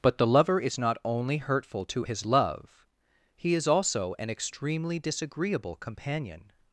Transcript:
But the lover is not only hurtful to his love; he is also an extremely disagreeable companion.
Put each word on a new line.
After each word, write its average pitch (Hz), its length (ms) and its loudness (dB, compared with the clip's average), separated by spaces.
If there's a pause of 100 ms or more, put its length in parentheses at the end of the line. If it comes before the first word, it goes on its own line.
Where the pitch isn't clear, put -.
But 127 160 4
the 120 80 4
lover 156 340 6
is 127 200 -4
not 117 260 0
only 123 320 -2
hurtful 135 480 -4
to - 180 -4
his - 240 -4
love; 110 600 0 (500)
he 170 180 0
is 160 140 0
also 147 520 2
an 113 100 -4
extremely 160 720 -4
disagreeable 151 760 -4
companion. 113 760 -6 (220)